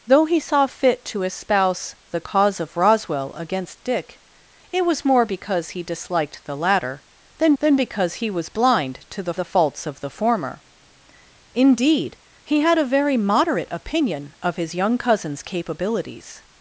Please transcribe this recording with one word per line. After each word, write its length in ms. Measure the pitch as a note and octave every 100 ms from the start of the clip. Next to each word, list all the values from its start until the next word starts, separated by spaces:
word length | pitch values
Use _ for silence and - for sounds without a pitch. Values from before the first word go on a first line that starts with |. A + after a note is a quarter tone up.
| -
Though 180 | C#4
he 140 | D#4 E4
saw 260 | - C#4+
fit 400 | C4+ - C4 -
to 160 | - G#3
espouse 720 | F#3 - - G3+ F#3+ F#3 - - _
the 120 | E3+
cause 380 | - G3 G3+ F#3+
of 180 | D#3 E3+
Roswell 580 | F#3+ A3 - D3 C3+
against 500 | - E3 F#3+ F3+ -
Dick, 380 | - A#3 - - _ _ _ _ _
it 140 | F#4 F4
was 180 | D#4+
more 220 | C#4 B3+ A3+
because 440 | F#3+ - F#3 D#3+
he 120 | F3+
disliked 640 | E3+ E3+ - F3 D3+ -
the 120 | - C#3+
latter 460 | E3+ G3 B2+ C3+ _ _ _ -
than 160 | D#4+ C#4+
than 160 | D4+ C#4
because 380 | B3 - F3
he 160 | - A3+
was 180 | F3+ D#3+
blind 560 | G#3+ B3+ G#3+ C3 B2+ -
to 120 | -
the 120 | F3
the 120 | E3+
faults 420 | F3 F#3+ D3+ - D#3
of 140 | C3+
the 100 | C#3
former. 520 | - A3 A3 C3 - _ _ _ _ _ _ _ _ _
Indeed, 640 | - C4+ A3+ C4+ D4+ C3 - _ _
he 180 | - D4+
had 160 | D#4+ E4
a 80 | C4+
very 320 | C4+ C#4+ C4
moderate 500 | G3+ A3 E4+ G3+ -
opinion 640 | E3 - D#4+ C4 D3 C#3+ -
of 140 | F3+ E3+
his 180 | E3
young 240 | F3 G3+ A#3+
cousin's 440 | B3 G#3+ D#3 C#3+
capabilities. 1000 | - F3+ E3+ D#3+ F#3+ A3+ B2+ A2+ - - _ _